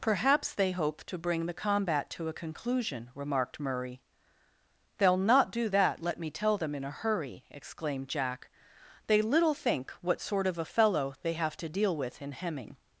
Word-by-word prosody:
"Perhaps 250 +7 +3
they 195 -2 +2
hope 155 -4 -2
to 180 - -6
bring 165 -1 -1
the 175 - -3
combat 195 -6 0
to 165 - -5
a 160 - -3
conclusion," 160 - -3
remarked 140 -2 -2
Murray. 125 -2 -4 1.0
"They'll 185 -3 +6
not 230 +8 +5
do 235 -1 -1
that, 195 -3 +3
let 175 +1 -2
me 160 -2 -5
tell 215 +3 +1
them, 160 -5 -3
in 140 -1 -5
a 135 - -4
hurry," 150 - -3
exclaimed 140 -2 -6
Jack; 130 -3 -3 0.6
"they 215 -1 +5
little 310 +8 +4
think 235 - -1
what 180 0 +1
sort 195 -2 -1
of 180 -2 -1
a 165 - -2
fellow 170 -11 +3
they 165 - -1
have 155 -2 -1
to 165 - -6
deal 195 +2 +1
with 135 -5 -5
in 140 0 -7
Hemming. 145 - -7
170 Hz, 185 wpm, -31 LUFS, 140-205 Hz, 1.0 s, They'll